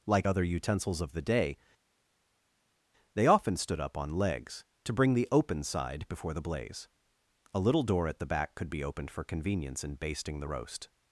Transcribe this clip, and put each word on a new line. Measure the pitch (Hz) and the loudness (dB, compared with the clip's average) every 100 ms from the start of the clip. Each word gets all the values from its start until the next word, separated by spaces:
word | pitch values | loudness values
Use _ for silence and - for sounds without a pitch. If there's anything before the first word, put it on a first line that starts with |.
Like | - 101 | 4 4
other | 98 95 | 4 2
utensils | 90 85 - 101 - 82 | 2 2 2 0 0 -2
of | 80 | -2
the | 82 | -4
day, | 78 120 76 69 _ _ _ _ _ _ _ _ _ _ _ _ _ _ _ | 0 2 2 -4 _ _ _ _ _ _ _ _ _ _ _ _ _ _ _
they | 104 123 | 2 6
often | 202 - | 6 4
stood | 87 - 76 | -2 -2 -2
up | 71 76 | -2 -4
on | 73 85 | -4 0
legs, | 98 64 64 - - _ | 0 0 -6 -16 -18 _
to | - | -4
bring | 117 131 | 4 4
the | 123 120 | 4 4
open | 147 - 78 | 2 4 -4
side | 73 - 64 73 87 | -2 -4 -4 -6 -8
before | 85 85 | -6 -4
the | 78 | -4
blaze. | 80 76 55 - - _ _ _ _ _ _ | -4 -4 -6 -14 -16 _ _ _ _ _ _
A | 98 | 2
little | 98 156 | 4 4
door | 117 90 82 | 4 2 2
at | - | -2
the | |
back | 73 78 73 | -2 -2 -2
could | - 82 | -6 -6
be | 78 | -4
opened | 69 76 71 | -4 -6 -8
for | - | -8
convenience | 78 85 85 98 69 65 | -4 -4 -2 -2 -4 -6
in | 73 | -8
basting | 71 78 76 - 73 | -6 -6 -4 -6 -6
the | 73 | -6
roast. | 69 58 - - _ _ | -6 -8 -14 -16 _ _